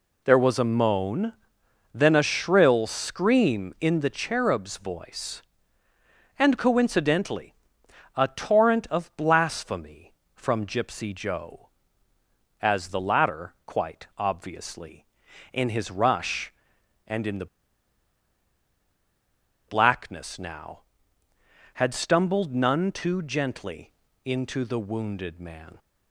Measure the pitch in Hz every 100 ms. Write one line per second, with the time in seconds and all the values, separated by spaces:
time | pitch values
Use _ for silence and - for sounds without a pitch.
0 | _ _ - 131 127 127 117 117 113 98
1 | 95 131 226 - _ _ _ _ _ 110
2 | 147 156 143 - - 196 151 120 110 -
3 | - - 190 254 190 107 92 - 160 165
4 | 143 - - 240 240 120 95 - 95 85
5 | 85 - - - _ _ _ _ _ _
6 | _ _ _ - 285 254 247 240 240 180
7 | 147 165 165 101 - _ _ _ _ -
8 | - - 135 - - 214 226 226 - 165
9 | - - 156 160 165 - - 92 76 76
10 | - _ _ _ - 113 104 120 113 -
11 | 107 95 104 85 85 - _ _ _ _
12 | _ _ _ _ _ _ 107 101 87 95
13 | 92 120 156 78 87 _ - - 82 -
14 | - - 101 92 95 - - - 82 78
15 | _ _ _ - - - 123 110 95 92
16 | 120 98 - - - _ _ _ _ _
17 | _ 113 107 101 90 _ _ _ _ _
18 | _ _ _ _ _ _ _ _ _ _
19 | _ _ _ _ _ _ _ 107 117 131
20 | - 85 - - 90 78 78 82 _ _
21 | _ _ _ _ _ _ - - 127 -
22 | - 170 180 196 175 127 127 143 190 -
23 | 175 185 151 135 135 - 98 78 - _
24 | _ _ 131 127 127 135 117 120 101 110
25 | 107 101 90 82 87 80 80 92 _ _
26 | _